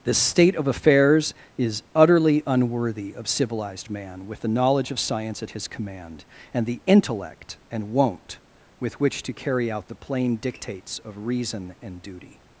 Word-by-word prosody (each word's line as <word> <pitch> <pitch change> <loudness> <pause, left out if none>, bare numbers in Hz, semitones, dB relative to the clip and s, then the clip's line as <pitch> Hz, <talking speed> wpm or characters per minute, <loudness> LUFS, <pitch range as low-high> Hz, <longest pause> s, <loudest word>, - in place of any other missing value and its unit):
This - - +2
state 175 +1 +6
of 155 -3 -3
affairs 145 +3 +5 0.2
is 115 -3 -2
utterly 155 -1 +6
unworthy 120 -5 -1
of 115 -3 -13
civilized 110 -5 -3
man 95 -2 -10
with 110 +1 -12
the - - -6
knowledge 130 +3 +2
of 140 - -4
science 110 -2 -3
at - - -9
his 105 -2 -7
command, 90 -7 -12 0.3
and 120 -2 -1
the 120 +1 -6
intellect 120 - +2
and 110 -2 -7
won't 130 -6 -1 0.4
with - - -6
which 140 -1 0
to - - -6
carry 125 -3 -2
out 105 -4 -7
the - - -13
plain 125 -3 -3
dictates 110 -5 -8
of 105 -1 -14
reason 110 -7 -5
and 90 -6 -14
duty. 90 -2 -17
115 Hz, 165 wpm, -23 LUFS, 105-135 Hz, 0.4 s, state